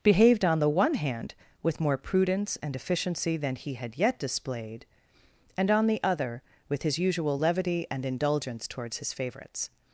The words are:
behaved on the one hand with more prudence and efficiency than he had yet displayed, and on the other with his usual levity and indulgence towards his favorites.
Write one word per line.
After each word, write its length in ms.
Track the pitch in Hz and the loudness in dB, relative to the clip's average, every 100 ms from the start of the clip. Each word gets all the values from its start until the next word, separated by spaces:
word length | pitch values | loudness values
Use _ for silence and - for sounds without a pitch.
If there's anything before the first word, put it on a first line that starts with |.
behaved 400 | 214 185 233 226 | 6 8 8 8
on 160 | 180 160 | 4 4
the 100 | 151 | 2
one 260 | 151 262 | 4 2
hand 400 | 262 147 117 - - - _ | 2 -2 -4 -8 -12 -20 _
with 180 | 165 - | -2 0
more 180 | 156 135 | 0 0
prudence 600 | - 190 185 190 208 - | 0 2 2 0 -4 -6
and 120 | 147 | -6
efficiency 640 | 131 - 180 180 175 170 165 | -6 -2 -2 -2 -2 -2 -2
than 180 | 143 | -2
he 200 | 127 - | -4 -6
had 220 | 120 120 113 | -8 -8 0
yet 220 | 220 262 | 0 0
displayed, 640 | 135 - - 120 110 113 - _ _ _ _ _ _ | -6 -6 -6 -8 -8 -12 -16 _ _ _ _ _ _
and 140 | - 190 | -2 2
on 180 | 214 220 | 4 2
the 120 | 220 | 2
other 380 | 190 160 127 120 _ _ _ | 0 0 -2 -6 _ _ _
with 120 | 143 | -2
his 140 | 160 139 | -2 0
usual 420 | 185 175 151 139 | 0 0 -2 0
levity 480 | 160 175 180 170 - | 0 0 0 -2 -4
and 160 | 131 131 | -6 -4
indulgence 600 | 127 147 147 131 117 - | 0 0 0 -2 -10 -10
towards 300 | - 117 - | -8 -8 -8
his 140 | - | -10
favorites. 580 | - 127 - - - - _ _ | -6 -8 -8 -14 -10 -12 _ _